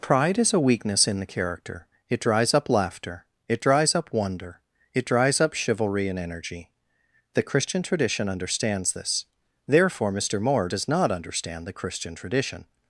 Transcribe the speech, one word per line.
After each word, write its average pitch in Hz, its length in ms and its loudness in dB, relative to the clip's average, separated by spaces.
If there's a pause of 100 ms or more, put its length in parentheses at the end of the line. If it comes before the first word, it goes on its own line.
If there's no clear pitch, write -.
Pride 156 380 2
is 233 120 2
a 196 80 2
weakness 110 480 2
in 98 120 -2
the 98 80 -6
character; 87 600 -6 (220)
it 120 120 0
dries 113 340 4
up 143 160 2
laughter, 92 560 0 (200)
it 117 140 0
dries 147 320 4
up 170 180 -2
wonder, 95 500 -2 (340)
it 127 100 0
dries 127 340 4
up 160 140 2
chivalry 101 540 0
and 95 100 -2
energy. 85 540 -8 (640)
The 120 80 2
Christian - 420 -2
tradition 117 460 0
understands 95 640 -2
this; - 320 -6 (420)
therefore 139 460 4
Mister 101 260 -2
Moore 110 300 0
does 92 240 -4
not 160 220 2
understand 85 540 -8
the 98 80 -8
Christian 90 400 -8
tradition. 95 520 -4 (240)